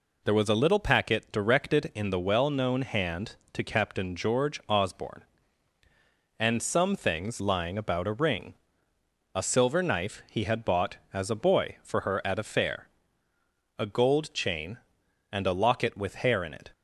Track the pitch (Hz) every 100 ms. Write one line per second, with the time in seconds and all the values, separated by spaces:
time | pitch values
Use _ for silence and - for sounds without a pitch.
0 | _ _ - 107 104 107 151 208 - 123
1 | - 110 - 110 104 135 - 151 - -
2 | 101 92 90 110 147 139 127 127 131 110
3 | 90 85 110 - _ - - 110 104 -
4 | 92 87 110 123 147 147 - 104 95 -
5 | - - - _ _ _ _ _ _ _
6 | _ _ _ _ 113 117 - 165 185 196
7 | - 80 101 - 98 92 85 101 104 87
8 | 95 110 156 107 - - _ _ _ _
9 | _ _ _ 95 - 131 123 165 180 92
10 | 95 - - 117 104 113 113 87 98 -
11 | _ 95 95 107 180 165 82 - - 107
12 | 107 98 98 95 - - 87 - - _
13 | _ _ _ _ _ _ _ - 110 110
14 | 127 147 151 - 107 80 80 117 _ _
15 | _ _ _ 101 95 90 110 127 113 -
16 | 98 - 127 110 82 - - _